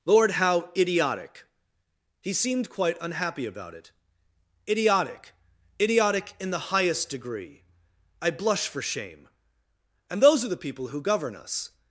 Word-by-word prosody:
Lord, 220 0 +7
how 180 -2 +2
idiotic!" 180 -2 0 0.8
He 195 - -5
seemed 250 +3 0
quite 175 -3 -1
unhappy 170 -5 -4
about 100 -5 -11
it: 85 0 -19 0.8
"Idiotic! 210 - +1 0.5
Idiotic 205 -2 +3
in 190 -1 -5
the 175 -2 -4
highest 175 -4 +2
degree! 120 - -10 0.6
I 170 - +2
blush 205 +3 0
for - - -7
shame!... - - -6 0.8
And - - -5
those 285 -2 +8
are - - -5
the 180 - -3
people 135 -5 -8
who 145 +3 -7
govern 210 +7 -1
us! - - -6
180 Hz, 135 wpm, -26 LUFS, 160-210 Hz, 0.8 s, those